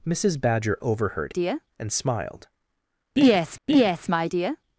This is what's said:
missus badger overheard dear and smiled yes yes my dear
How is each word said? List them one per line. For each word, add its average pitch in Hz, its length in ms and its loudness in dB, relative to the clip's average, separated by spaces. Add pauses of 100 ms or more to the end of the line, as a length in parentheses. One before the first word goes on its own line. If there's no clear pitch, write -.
missus 170 340 -2
badger 113 440 0
overheard 107 520 -4
dear 185 340 -4 (140)
and 107 140 -8
smiled 107 560 -6 (680)
yes 220 520 4
yes 226 440 2
my 165 180 -2
dear 180 340 -4 (200)